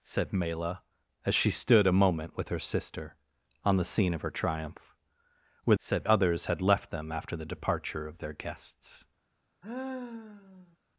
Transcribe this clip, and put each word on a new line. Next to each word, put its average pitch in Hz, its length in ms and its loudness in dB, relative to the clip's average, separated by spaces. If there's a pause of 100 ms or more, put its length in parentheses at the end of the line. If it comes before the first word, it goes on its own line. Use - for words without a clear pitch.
said - 300 -2
Mela, 85 480 -2 (440)
as 101 100 2
she - 160 2
stood 107 360 6
a 90 60 6
moment 90 420 4
with - 140 -4
her 85 100 -2
sister - 580 -4 (460)
on 98 140 4
the 87 80 2
scene 92 280 2
of - 80 -4
her 80 100 -4
triumph, 80 640 -6 (680)
where 107 140 6
said - 300 -2
others 95 380 4
had 85 140 -2
left 95 300 2
them 78 220 -6
after 80 240 -6
the 80 100 -6
departure 80 600 -4
of 78 100 -12
their 76 160 -8
guests. - 720 -12 (1900)